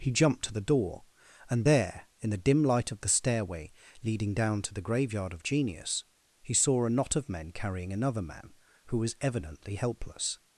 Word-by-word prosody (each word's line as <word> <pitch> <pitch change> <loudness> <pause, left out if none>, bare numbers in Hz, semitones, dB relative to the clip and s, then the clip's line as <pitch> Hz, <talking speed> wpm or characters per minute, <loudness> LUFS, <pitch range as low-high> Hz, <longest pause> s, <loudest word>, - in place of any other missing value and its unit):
He 135 - -1
jumped 135 +3 +4
to - - -9
the 105 - -3
door, 130 +5 +1 0.4
and 120 +2 +1
there, 145 -5 +4
in 110 - -3
the 105 - -1
dim 135 +11 +5
light 120 -4 +3
of 105 - -13
the 100 - -3
stairway 95 - +2 0.3
leading 110 -2 -2
down 105 -2 0
to 100 - -4
the 100 - -7
Graveyard 110 -4 -1
of 85 -1 -14
Genius, 135 - -1 0.4
he - - -7
saw 125 0 +6
a - - +1
knot 135 +6 +1
of 145 - -2
men 85 -3 -8
carrying 95 -1 -6
another 115 +3 -1
man, 75 -5 -12 0.3
who 120 - -3
was 115 +1 -1
evidently 100 - -4
helpless. 120 +2 -3
110 Hz, 195 wpm, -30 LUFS, 100-125 Hz, 0.4 s, saw